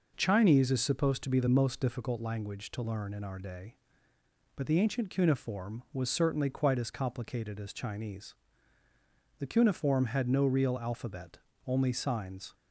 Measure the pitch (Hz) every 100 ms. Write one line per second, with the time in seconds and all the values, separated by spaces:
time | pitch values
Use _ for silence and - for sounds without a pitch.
0 | _ - - 214 214 139 131 131 - 127
1 | 139 131 135 127 120 131 135 - 123 -
2 | 123 117 113 113 104 101 - - 113 110
3 | 101 104 101 95 95 90 98 _ _ _
4 | _ _ _ _ _ - 131 160 208 -
5 | 208 - 175 139 - 101 92 113 - 131
6 | 127 - 165 151 139 - 143 127 117 -
7 | 131 - 117 120 107 101 101 - 117 101
8 | 110 101 - _ _ _ _ _ _ _
9 | _ _ _ _ 139 226 233 - 147 135
10 | 120 131 123 135 139 131 131 123 117 117
11 | 117 - 87 - _ _ - 131 131 120
12 | 139 117 95 95 - _ _